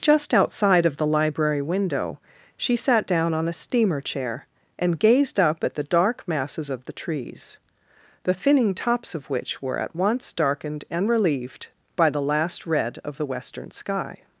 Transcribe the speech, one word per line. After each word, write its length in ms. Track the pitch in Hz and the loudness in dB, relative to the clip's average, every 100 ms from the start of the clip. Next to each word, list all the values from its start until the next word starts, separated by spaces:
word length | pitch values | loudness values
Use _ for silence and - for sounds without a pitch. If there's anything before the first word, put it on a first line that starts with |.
Just 320 | - 302 - | 4 2 4
outside 520 | 220 - - 202 180 165 | 2 2 2 4 4 2
of 100 | 143 | 0
the 80 | |
library 560 | 151 151 156 147 151 147 | 0 2 0 0 0 0
window 580 | 143 190 196 139 87 76 _ - _ _ | -2 -2 0 -2 -4 -6 _ -20 _ _
she 180 | - | -2
sat 300 | 240 - 233 | 0 2 0
down 280 | - 170 165 | 2 0 2
on 140 | 160 165 | 0 -2
a 60 | |
steamer 480 | 165 - 240 214 143 | -6 -2 2 2 0
chair 460 | - 143 127 110 - _ _ - | -4 -4 -4 -6 -10 _ _ -2
and 200 | 175 165 | -2 2
gazed 400 | 214 254 269 - | 4 4 4 2
up 240 | 165 165 | 2 2
at 120 | - | -2
the 80 | - | -2
dark 440 | 147 170 196 247 - | 0 2 2 -2 -4
masses 440 | 156 139 - 143 | -2 -2 -6 -6
of 140 | 127 | -6
the 80 | - | -8
trees, 680 | - - 151 117 - - - _ _ _ _ _ _ | -10 -6 -4 -6 -12 -18 -20 _ _ _ _ _ _
the 100 | - | -2
thinning 400 | 185 285 285 220 | 2 4 4 4
tops 400 | 180 - 240 - | 2 0 -2 -2
of 160 | 151 - | -8 -2
which 320 | 131 - - | -4 -2 -6
were 160 | 131 120 | -4 -2
at 180 | 110 | -4
once 380 | 165 196 247 - | -2 0 0 -4
darkened 520 | - 143 143 151 151 - | 0 0 0 -4 -6 -6
and 180 | 170 208 | -2 0
relieved 600 | 233 190 139 123 - - _ _ | 2 2 0 -4 -12 -18 _ _
by 140 | - 160 | 0 2
the 120 | 143 | 2
last 440 | 143 151 165 - | 0 0 -2 -4
red 320 | 170 156 117 123 | -2 0 0 -4
of 140 | - 139 | -10 -6
the 80 | |
western 440 | 139 127 - - - | -6 -4 -8 -12 -12
sky. 480 | - - 196 143 - _ _ | -10 -6 -4 -6 -12 _ _